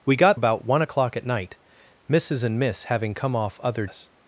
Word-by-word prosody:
We 135 - +4
got 190 +7 +6
about 115 - 0
one 135 +6 +3
o'clock 135 -5 0
at 120 - -5
night, 120 -7 -4 0.5
Missus, 150 -4 +2
and 115 0 -1
Miss, 125 -8 0
having 115 -3 -2
come 135 +3 -3
off 110 -3 -3
other 115 -4 -2
us. 95 - -8
125 Hz, 210 wpm, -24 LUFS, 110-135 Hz, 0.5 s, got